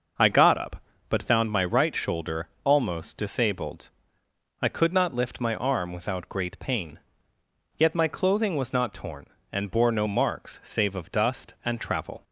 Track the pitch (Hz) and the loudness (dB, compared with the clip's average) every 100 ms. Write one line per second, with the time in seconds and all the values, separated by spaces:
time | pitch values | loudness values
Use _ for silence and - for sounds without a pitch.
0 | _ - 107 117 165 143 - - _ _ | _ 2 6 8 6 4 -4 -10 _ _
1 | _ 110 - 113 110 107 90 120 156 - | _ -2 2 2 2 0 2 2 2 -2
2 | - 85 82 80 - _ 139 147 107 85 | -2 -2 -2 -6 -6 _ 2 2 2 -4
3 | 80 - 104 - 113 92 76 78 - _ | -6 -6 -6 0 0 0 -6 -8 -18 _
4 | _ _ _ _ _ _ 123 - 165 185 | _ _ _ _ _ _ -4 0 0 2
5 | 180 120 123 - 120 104 131 123 90 87 | 0 -2 -4 -2 -4 -2 -2 -2 -4 -6
6 | - 92 - 98 90 - - 123 80 - | -4 -6 -4 -6 -6 -6 -4 -4 -6 -14
7 | _ _ _ _ _ _ _ _ 160 170 | _ _ _ _ _ _ _ _ 2 4
8 | 160 - 185 202 214 156 131 127 120 - | -2 2 2 2 0 -2 0 0 -2 -4
9 | 90 71 - _ _ 101 101 113 120 113 | -8 -8 -14 _ _ -6 0 2 4 4
10 | 107 104 131 85 - - - - 104 95 | 0 2 0 -2 -10 -16 -6 0 0 0
11 | 85 104 113 - - - 120 120 - 85 | -4 0 0 -2 -16 -8 -6 -4 -2 -4
12 | - 107 _ | -4 -14 _